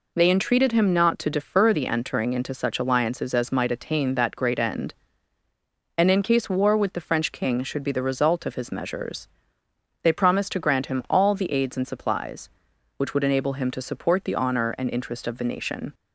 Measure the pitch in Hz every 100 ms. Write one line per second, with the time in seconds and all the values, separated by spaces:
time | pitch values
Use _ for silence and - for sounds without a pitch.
0 | _ - 175 190 - 247 262 226 202 175
1 | 170 165 156 147 - 190 226 175 127 117
2 | - 123 117 123 127 131 120 - 127 127
3 | 117 120 127 123 120 131 123 120 - 156
4 | 135 131 117 - 127 120 117 - - -
5 | _ _ _ _ _ _ _ _ _ -
6 | 180 190 190 233 - 185 202 214 202 170
7 | - 165 160 - 131 123 131 147 139 135
8 | 131 131 151 175 135 - 117 95 85 85
9 | - - - _ _ _ _ _ _ _
10 | - - 185 190 196 180 160 135 - 131
11 | - 180 202 196 196 135 131 131 131 123
12 | - 101 57 57 - _ _ _ _ _
13 | - 139 139 135 139 135 127 131 - 123
14 | - 185 - 190 127 127 117 - 127 120
15 | - 120 - 120 120 - - - - -
16 | _